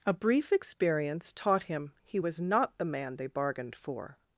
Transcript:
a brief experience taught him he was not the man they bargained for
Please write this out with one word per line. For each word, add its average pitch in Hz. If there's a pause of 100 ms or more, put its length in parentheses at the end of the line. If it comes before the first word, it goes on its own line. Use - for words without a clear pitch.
a 196
brief 233
experience 160
taught 190
him 147 (100)
he -
was 170
not 202
the 175
man 135
they 131
bargained 135
for 123 (200)